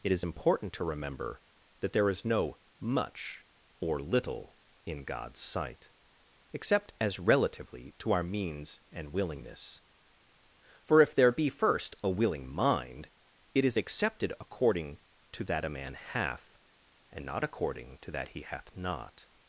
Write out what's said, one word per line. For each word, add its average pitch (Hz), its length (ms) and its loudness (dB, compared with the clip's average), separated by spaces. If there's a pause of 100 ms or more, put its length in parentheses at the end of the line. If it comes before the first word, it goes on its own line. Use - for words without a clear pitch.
It 95 80 2
is 90 140 2
important 92 500 0
to 90 120 -4
remember 71 560 -4 (400)
that 98 120 -2
there 104 160 6
is 92 160 -2
no 104 320 2 (220)
much - 680 -4 (360)
or 80 180 0
little 71 560 -2 (300)
in 73 200 -8
God's 60 360 -8
sight, - 500 -4 (640)
except - 480 -2
as 104 180 0
relatively 90 800 0
to 110 140 0
our 90 100 4
means 85 580 -6 (120)
and 73 200 -10
willingness. 73 680 -6 (1000)
'For 156 180 8
if 147 140 8
there 123 180 8
be 151 160 2
first - 540 0
a 95 80 2
willing 90 360 0
mind, 78 600 0 (460)
it 131 100 4
is 120 140 2
accepted - 600 -2
according 87 600 0 (320)
to - 140 -8
that 80 200 -2
a 78 40 -4
man 67 260 -8
hath, - 600 -6 (540)
and 71 140 -10
not 69 180 -4
according 67 560 -6
to - 120 -14
that 67 180 -6
he 73 120 -10
hath - 340 -12
not.' 87 540 -8 (200)